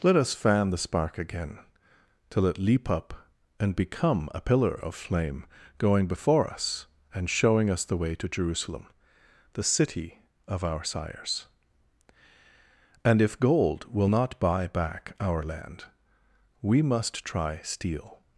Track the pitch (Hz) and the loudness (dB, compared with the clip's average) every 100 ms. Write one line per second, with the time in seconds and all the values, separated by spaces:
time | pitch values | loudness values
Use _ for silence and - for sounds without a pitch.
0 | 180 180 123 - 113 104 98 87 - 87 | 6 6 4 2 4 4 4 0 0 0
1 | 80 - 82 85 82 - - _ _ _ | 0 -4 -8 -6 -8 -12 -20 _ _ _
2 | _ _ _ - 95 - 98 131 - 82 | _ _ _ 2 2 2 2 2 2 -4
3 | - - _ _ _ _ 101 90 90 - | -4 -16 _ _ _ _ 0 0 -2 0
4 | 170 110 76 - - 127 107 - 82 - | 0 0 -2 -6 0 2 2 -2 -8 -10
5 | - 87 80 67 - - - _ 107 101 | -4 -2 -2 -6 -14 -20 -20 _ 2 2
6 | 92 87 - 156 - - - - - _ | 2 0 2 2 0 -6 -8 -8 -14 _
7 | _ 95 90 - 117 110 104 90 - 90 | _ -6 -4 2 4 4 2 0 -2 -2
8 | 82 82 87 - 85 82 - 67 - _ | -2 -4 -6 -2 -2 -2 -6 -10 -14 _
9 | _ _ _ _ _ - - - 156 90 | _ _ _ _ _ -6 -2 0 0 -2
10 | 82 - _ _ - 95 87 78 - 92 | -10 -14 _ _ -8 -4 -2 -4 -6 -6
11 | 78 - - - - _ _ _ _ _ | -8 -10 -8 -8 -10 _ _ _ _ _
12 | _ _ - _ - _ _ _ _ _ | _ _ -20 _ -20 _ _ _ _ _
13 | 120 110 107 - 123 160 90 78 - 104 | 2 4 4 4 2 4 2 0 -6 0
14 | 98 107 127 - 87 90 90 90 80 85 | 2 2 0 0 0 0 -2 -2 -4 -6
15 | - - 101 82 78 80 - - - _ | -16 -6 -2 -2 -4 -8 -12 -16 -20 _
16 | _ _ _ _ _ _ 101 127 151 117 | _ _ _ _ _ _ 2 2 4 0
17 | 107 - - - 78 78 - - 87 76 | -2 -8 -6 -4 -2 -4 -10 -6 -6 -6
18 | - - _ | -10 -20 _